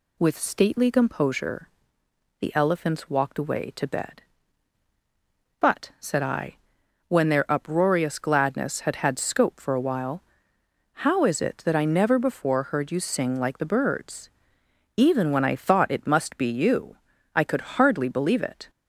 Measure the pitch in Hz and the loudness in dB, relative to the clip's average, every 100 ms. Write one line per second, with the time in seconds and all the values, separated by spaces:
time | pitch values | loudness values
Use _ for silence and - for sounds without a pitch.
0 | _ _ 165 - - - 202 240 247 247 | _ _ 0 0 -10 0 2 2 2 4
1 | 233 - 139 127 80 - - _ _ _ | 2 2 -2 0 -6 -8 -14 _ _ _
2 | _ _ _ _ - 151 147 175 160 156 | _ _ _ _ -4 0 0 0 -4 -6
3 | - 139 139 - 151 131 - - 143 - | -4 -2 -2 -4 -4 -4 -6 -8 -6 -6
4 | - - _ _ _ _ _ _ _ _ | -8 -14 _ _ _ _ _ _ _ _
5 | _ _ _ _ _ _ 294 - - _ | _ _ _ _ _ _ 2 2 -8 _
6 | - 143 135 131 - _ _ _ _ _ | -4 -4 -2 -4 -8 _ _ _ _ _
7 | _ 170 156 147 - 147 - 160 190 180 | _ 2 4 2 2 -2 0 0 2 2
8 | 156 - - 147 139 135 135 - - - | 0 -4 0 2 2 -2 -6 -4 -6 -2
9 | 147 135 - - 233 - - 131 131 131 | -2 -2 -4 0 0 0 -4 -2 -2 -4
10 | 127 165 _ _ _ _ _ _ _ - | -6 -8 _ _ _ _ _ _ _ -4
11 | 277 381 254 156 - - - 160 151 165 | 0 2 2 0 -4 -4 -2 0 2 2
12 | 220 254 254 - 139 131 135 147 143 175 | 2 2 0 -2 0 0 -2 -6 -4 -6
13 | - - 127 131 127 - 156 226 262 139 | -4 -4 -2 -2 -4 -4 -2 0 0 -4
14 | - - - _ _ _ _ _ _ - | -8 -18 -20 _ _ _ _ _ _ 2
15 | 294 302 156 139 135 131 - 190 151 139 | 4 4 2 2 0 -2 2 4 4 0
16 | - 151 - - 123 117 190 262 65 - | 2 0 0 -4 -2 0 0 0 -4 -20
17 | _ _ _ 160 151 143 - - 277 180 | _ _ _ -2 0 -4 -4 2 2 2
18 | 127 127 143 233 - - - _ | -2 -2 0 0 -4 -10 -20 _